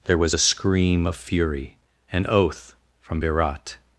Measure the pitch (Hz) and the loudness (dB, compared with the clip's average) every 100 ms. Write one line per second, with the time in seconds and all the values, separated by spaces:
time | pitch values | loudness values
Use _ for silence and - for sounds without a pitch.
0 | - 87 82 82 - - 98 95 90 87 | 0 2 2 2 0 0 0 2 2 2
1 | 85 82 - 87 82 71 65 _ _ _ | 0 -4 -4 -2 0 -4 -10 _ _ _
2 | _ 90 98 104 85 - - _ _ _ | _ -4 2 2 2 -2 -18 _ _ _
3 | - 82 80 78 76 76 - - _ | -6 -4 0 0 0 -4 -14 -20 _